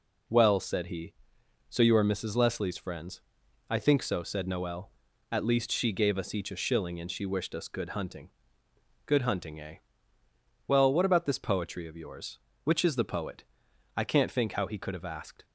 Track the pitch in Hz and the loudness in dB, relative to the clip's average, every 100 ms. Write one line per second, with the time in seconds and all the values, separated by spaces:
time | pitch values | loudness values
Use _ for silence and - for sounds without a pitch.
0 | _ _ _ 117 110 98 - 92 87 87 | _ _ _ 6 6 4 0 -4 -2 -6
1 | 85 _ - _ _ _ _ - 117 110 | -8 _ -20 _ _ _ _ 4 6 6
2 | 104 101 110 110 120 - 98 - - 82 | 4 2 -2 2 2 2 -4 -4 -8 -8
3 | 85 - _ _ _ _ _ 113 - 143 | -8 -14 _ _ _ _ _ 0 4 2
4 | - 92 87 101 92 92 90 87 90 _ | 2 -4 -2 -4 -2 -2 -4 -6 -10 _
5 | _ _ _ 113 101 120 - - 120 101 | _ _ _ -2 2 2 0 -2 -2 2
6 | 104 95 92 107 - 95 - 120 87 87 | 2 2 -2 -6 -6 -6 0 0 0 -6
7 | 85 - 98 95 - 80 - 95 87 104 | -6 -6 -2 -2 -4 -8 -8 -8 -6 -4
8 | 92 78 69 _ _ _ _ _ _ _ | -6 -8 -16 _ _ _ _ _ _ _
9 | - 147 123 95 - 78 76 80 _ _ | 0 2 2 -2 -4 -10 -12 -14 _ _
10 | _ _ _ _ _ _ - 135 135 147 | _ _ _ _ _ _ 0 4 4 4
11 | 185 175 165 - - 95 85 - 82 82 | 4 2 2 -4 0 -2 -2 -8 -8 -10
12 | 76 69 - - _ _ - 170 175 123 | -12 -12 -12 -16 _ _ -2 2 2 0
13 | 107 87 76 - _ _ _ _ _ - | -2 -2 -4 -10 _ _ _ _ _ -6
14 | 113 151 131 - 110 - 95 104 - 90 | 2 2 2 0 -2 -2 -4 -4 -6 -6
15 | 85 80 - - _ | -6 -8 -10 -20 _